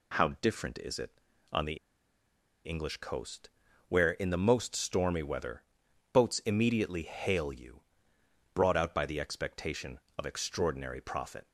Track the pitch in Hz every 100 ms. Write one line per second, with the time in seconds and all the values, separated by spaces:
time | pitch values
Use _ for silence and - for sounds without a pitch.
0 | _ - 80 71 113 - 67 - - -
1 | - _ _ _ _ - 76 80 _ _
2 | _ _ _ _ _ _ - 82 76 -
3 | - 65 58 - - _ _ _ _ 90
4 | 82 - 92 87 101 120 - - - 98
5 | 90 85 71 65 62 58 _ _ _ _
6 | _ 131 117 - - 104 117 113 98 87
7 | 82 - - 90 73 64 62 - _ _
8 | _ _ _ _ _ - 92 82 82 -
9 | 73 73 71 - 73 - 80 71 73 62
10 | _ - 71 - - - 85 67 65 64
11 | - - 64 52 -